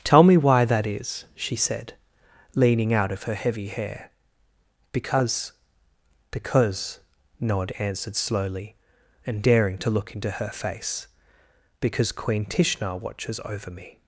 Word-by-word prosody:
"Tell 150 +2 +10
me 185 0 +10
why 135 -6 +6
that 110 -2 +1
is," 100 -1 -6
she - - -4
said, - - -1 0.6
leaning 115 -3 +4
out 100 -3 +2
of 95 - -7
her 110 - -3
heavy 110 -1 -3
hair. - - -8 0.8
"Because 130 -3 0 0.8
because," 110 -7 0 0.4
Nod 100 -5 -2
answered 100 +1 -4
slowly, 100 0 -2 0.5
and 105 -4 -4
daring 110 -6 +4
to 115 - -1
look 110 +1 -3
into 105 - -4
her - - -5
face - - -5 0.7
"because - - 0
Queen 105 -2 -2
Tishnar 100 - 0
watches 110 +4 -7
over 105 -3 -8
me." 90 +1 -16
110 Hz, 130 wpm, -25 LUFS, 100-120 Hz, 0.8 s, Tell